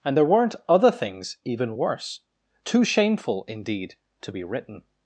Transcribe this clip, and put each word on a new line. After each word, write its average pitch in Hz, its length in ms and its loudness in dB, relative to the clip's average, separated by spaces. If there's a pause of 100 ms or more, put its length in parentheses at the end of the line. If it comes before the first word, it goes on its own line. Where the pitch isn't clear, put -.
And 139 140 0
there 151 80 6
weren't 214 320 4 (120)
other 185 240 6
things 95 520 -10
even 117 340 -4
worse, - 460 -6 (440)
too 240 180 4
shameful, 208 640 0
indeed, 104 480 -6 (260)
to - 100 -12
be 95 120 -8
written. 90 400 -10 (220)